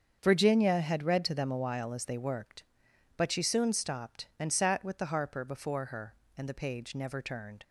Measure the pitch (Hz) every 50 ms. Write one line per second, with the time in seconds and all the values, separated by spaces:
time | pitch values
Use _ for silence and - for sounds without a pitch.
0 | _ _ _ _ - 190 196 165 196 214 220 226 214 196 180 175 160 151 170 151
1 | 147 160 180 180 170 - 156 143 139 135 131 127 127 127 123 123 117 117 120 120
2 | - - 127 120 123 139 131 113 104 _ - - _ _ _ _ _ _ _ _
3 | _ _ _ - 170 165 - 180 165 - - 226 233 233 214 - - - 139 123
4 | 117 - _ - - _ _ - 156 160 - - 196 185 190 - - 190 190 -
5 | 190 143 160 156 147 139 - 135 127 131 139 - - 151 143 139 135 123 131 110
6 | 107 104 - _ _ _ _ - 135 139 131 - 147 139 123 120 117 - - 135
7 | 135 131 131 135 - - 131 117 107 104 104 104 - _